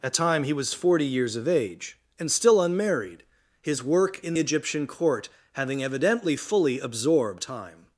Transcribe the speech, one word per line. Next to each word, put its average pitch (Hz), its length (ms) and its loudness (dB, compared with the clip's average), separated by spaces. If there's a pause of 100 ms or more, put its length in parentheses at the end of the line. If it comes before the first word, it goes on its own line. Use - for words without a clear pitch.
At 131 120 -4
time 165 340 2
he 143 80 -2
was 139 220 -2
forty 175 320 2
years 127 300 -2
of 117 120 -4
age, 110 500 -2 (200)
and 160 140 -4
still 226 280 4
unmarried, 175 640 -2 (380)
his 135 220 -2
work 185 400 0
in 170 140 -4
Egyptian 151 500 0
Court 135 420 -2 (240)
having 135 300 -4
evidently 151 520 0
fully 147 440 0
absorbed 117 680 0
time. 90 480 -12 (100)